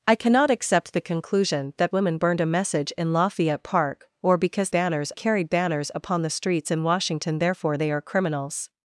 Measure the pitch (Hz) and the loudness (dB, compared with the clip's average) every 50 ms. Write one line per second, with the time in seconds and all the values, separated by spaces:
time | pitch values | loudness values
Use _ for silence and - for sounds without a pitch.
0 | _ - 226 - - 233 240 254 285 294 247 - - - 190 175 _ - - 175 | _ 2 2 4 4 4 6 6 6 4 2 0 2 2 2 2 _ 0 -4 -4
1 | - - 170 165 - - - 196 196 - 160 143 135 139 - - 175 175 - 190 | -2 -2 -4 -4 -2 0 0 0 2 2 0 -2 -4 -6 -2 -2 -2 0 2 0
2 | 202 180 165 156 175 170 180 165 165 160 160 175 196 - - 151 143 - - - | 0 0 0 2 2 0 2 2 0 0 0 0 -2 0 -2 -2 -2 -2 -4 -4
3 | 170 165 165 165 175 202 - - 170 156 147 - _ - - 175 151 139 - _ | -2 0 2 2 2 0 0 0 0 0 0 -2 _ 0 0 0 0 0 -4 _
4 | - _ _ _ - 185 185 170 180 180 - 208 196 - - 175 180 180 165 147 | -18 _ _ _ 2 2 2 4 2 -2 0 -2 -2 0 0 0 0 0 0 -2
5 | 147 - - - - 226 220 202 170 156 175 170 180 175 160 147 143 - - 151 | -4 -6 -8 -4 -2 0 0 0 0 0 0 0 0 0 0 -2 -4 -4 -8 -10
6 | - - 185 170 160 156 - - - 190 180 160 - - 170 160 160 165 170 185 | -4 -2 -2 -2 -2 -2 -4 -4 -2 0 -2 -2 0 -2 -2 0 2 0 0 0
7 | - - 170 151 - 170 156 156 170 175 185 - - 156 147 147 156 151 147 147 | 0 -4 -4 -4 -4 -4 -2 0 0 -2 -2 -2 -2 -2 0 0 0 -2 -2 -4
8 | _ - - 190 190 160 151 143 139 147 - - - - _ _ _ | _ -2 -2 0 0 0 -2 -4 -6 -6 -8 -10 -10 -12 _ _ _